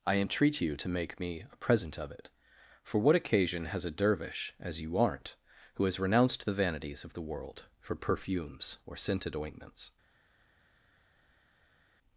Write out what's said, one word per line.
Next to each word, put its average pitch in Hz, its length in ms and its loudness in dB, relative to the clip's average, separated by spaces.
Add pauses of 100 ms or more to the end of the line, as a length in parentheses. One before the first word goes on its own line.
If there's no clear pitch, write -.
I 95 100 4
entreat 120 460 4
you 78 160 0
to 95 120 -4
make 87 300 -2
me 87 320 -6
a - 60 -20
present 104 420 2
of 73 120 -6
it; - 180 -16 (540)
for - 160 0
what 135 160 6
occasion 92 500 2
has 90 200 -4
a 85 60 -2
dervish, 101 680 0
as 80 220 -6
you 80 160 -4
aren't, 98 400 0 (380)
who 98 100 0
has 92 160 0
renounced 113 480 4
the 101 80 -2
vanities 80 500 -2
of - 100 -12
the 85 80 -6
world, 73 440 -8 (140)
for - 160 -4
perfumes, 85 920 -2
or - 100 -12
scented 92 400 -2
ointments?" - 560 -8 (2250)